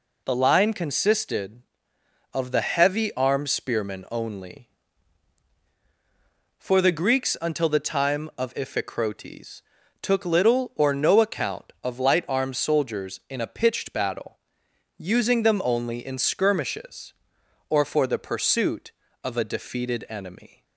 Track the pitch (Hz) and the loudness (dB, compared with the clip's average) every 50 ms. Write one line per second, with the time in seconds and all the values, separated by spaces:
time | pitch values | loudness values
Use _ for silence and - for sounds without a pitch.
0 | _ _ _ _ _ - 127 123 131 135 151 180 208 220 214 - 175 147 131 - | _ _ _ _ _ -2 0 2 4 6 6 6 4 2 0 -2 -4 -4 -4 0
1 | - 196 220 - - - 123 107 98 95 110 123 _ _ _ _ _ _ _ _ | 2 2 2 2 0 -4 -4 -4 -4 -6 -12 -20 _ _ _ _ _ _ _ _
2 | _ _ _ _ _ _ - 131 127 127 123 117 104 - - 170 170 196 185 214 | _ _ _ _ _ _ -4 -4 -4 0 0 0 0 0 2 4 4 4 4 0
3 | 220 - - - 131 135 139 139 147 139 - - _ - 117 110 101 98 95 92 | -2 -2 0 0 2 2 2 0 0 -4 -4 -4 _ 0 0 0 0 -2 -6 -8
4 | 95 - 117 117 113 113 104 98 92 90 - - 123 _ _ _ _ _ _ _ | -8 -6 -4 -4 -2 -4 -6 -8 -10 -12 -14 -16 -20 _ _ _ _ _ _ _
5 | _ _ _ _ _ _ _ _ _ _ _ _ _ _ _ _ _ _ _ _ | _ _ _ _ _ _ _ _ _ _ _ _ _ _ _ _ _ _ _ _
6 | _ _ _ _ _ _ _ _ _ _ _ _ _ - 190 185 180 185 170 147 | _ _ _ _ _ _ _ _ _ _ _ _ _ 2 2 4 4 4 2 2
7 | 170 220 254 269 - - - - 160 170 160 - 165 156 147 147 - - - 147 | 0 2 2 0 0 -4 -6 -4 -4 -6 -2 0 0 2 2 0 0 -2 -2 0
8 | 139 143 147 147 156 156 _ - 131 120 - 139 131 - - 127 - - - - | 0 0 -2 -2 -6 -10 _ -6 -6 -4 -4 -6 -8 -4 -4 -6 -6 -4 -4 -2
9 | 113 110 107 - - - - - - - - - _ _ _ _ _ _ _ _ | -2 -2 -2 -6 -12 -16 -14 -14 -16 -18 -20 -20 _ _ _ _ _ _ _ _
10 | - - 196 185 - 180 165 170 190 220 247 262 254 - _ - 147 143 139 139 | -2 0 0 0 0 2 2 4 6 6 4 4 0 -4 _ 0 2 2 2 2
11 | 143 160 196 220 220 220 - - 123 101 92 - - - _ _ - 127 120 123 | 4 6 6 6 4 2 -2 -4 -4 -4 -4 -8 -12 -18 _ _ -6 -6 -4 0
12 | 127 135 147 175 - - 131 131 131 135 127 - - - 151 151 143 113 113 101 | 2 4 4 2 2 0 -2 -2 -2 -2 -4 -4 0 2 2 2 2 0 -4 -6
13 | 95 95 - - _ _ 135 123 117 - _ - 226 233 233 - - - - 110 | -6 -6 -10 -14 _ _ -6 -6 -6 -6 _ 2 2 2 2 0 -10 -6 -2 -2
14 | 101 98 92 - - - _ _ _ _ _ _ _ _ _ _ _ _ _ _ | 0 0 -2 -6 -12 -14 _ _ _ _ _ _ _ _ _ _ _ _ _ _
15 | 151 175 220 247 220 226 247 233 208 220 214 202 - 123 120 120 120 120 117 120 | -4 0 0 2 2 2 0 4 4 2 2 2 0 0 0 0 0 -4 -6 -6
16 | 120 135 131 127 - - - - 185 196 202 175 135 - - - - - - - | -6 -8 -6 -4 -4 -4 -2 2 2 2 2 2 -2 -4 -8 -8 -10 -12 -16 -18
17 | - - _ _ _ _ _ _ _ _ _ _ _ _ 156 147 143 - - 151 | -18 -18 _ _ _ _ _ _ _ _ _ _ _ _ 2 2 2 2 2 0
18 | 135 123 123 110 - - 120 107 - - - 233 220 156 113 98 _ - _ _ | 2 2 0 -4 -2 -6 -4 -2 0 0 0 2 0 0 -2 -4 _ -18 _ _
19 | _ _ _ _ - 131 117 120 110 101 117 104 - - - 123 123 120 120 117 | _ _ _ _ -8 -4 -2 -2 -2 -2 -4 -6 -6 -6 -4 -4 -2 -2 -2 -4
20 | 110 - 110 104 95 92 92 95 - - _ _ _ _ _ | -4 -8 -8 -8 -8 -10 -12 -14 -20 -20 _ _ _ _ _